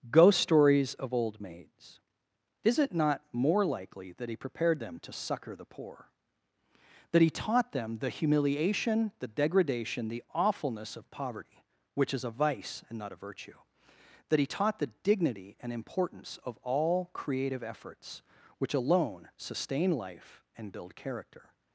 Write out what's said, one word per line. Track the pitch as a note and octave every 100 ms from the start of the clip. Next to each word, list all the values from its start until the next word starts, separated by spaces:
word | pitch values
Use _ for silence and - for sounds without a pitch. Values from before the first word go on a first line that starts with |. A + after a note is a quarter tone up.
| A#2+
Ghost | D3 F3+ F#3+
stories | - D#3 D3 C#3+ C3+
of | - C3
old | B2 A2+ G#2
maids. | G2 E2 D#2 _ - - _ _ _ _ _ _
Is | G#3 B3
it | C#4+
not | F3 D3+ C#3 _
more | A#2+ C3+ G3 F#3+
likely | G2+ F#2 G2 F#2
that | F2 A#2+
he | A2+
prepared | C3 - E3+ D#3
them | G#2+ E2
to | -
succor | - - C3+ - F#2+
the |
poor? | F2+ - A2 D2 - _ _ _ _ _ _ _ _ - _
That | E3+
he | E3
taught | - - A#3+ -
them | C3 A2+ A2+
the | B2+
humiliation, | - D#3 D3+ C#3+ C#3+ E3+ G#3 A#3+ A3 A3 _
the | B2+
degradation, | B2 D3+ F#3 D#3 A#2+ A2+ - A2+
the | A#2+ -
awfulness | - G3 - C#3+ A2 G#2+ A#2
of | -
poverty, | - C3 G#2+ - _ _ _ _
which | - C#3
is | C3 A#2+
a |
vice | A2+ D3+ A#2 - - -
and | A2+
not | G2+
a | F2+
virtue; | G2+ - - - _ _ _ - - - _
that | D3+
he | C#3
taught | - G#3 -
the | C3+
dignity | _ G3 G#3 D#3+ G2+ F#2 -
and | A#2+
importance | A#2+ - - F3+ F#2+ F2+ -
of | - A2+
all | B2+ C3+ D#3+ F3+ F3+
creative | - - C3 C3+ C3
efforts, | A2+ - - - - - _ _ - _
which | C3+
alone | C#3 B2+ F3+ C3+ F2+ F2 _
sustain | - A2+ - C#3 F#3
life | C#3 F#2 E2+ - - _ -
and | G#2
build | G2+ F2+ -
character. | C#3 A#2 - - - _ _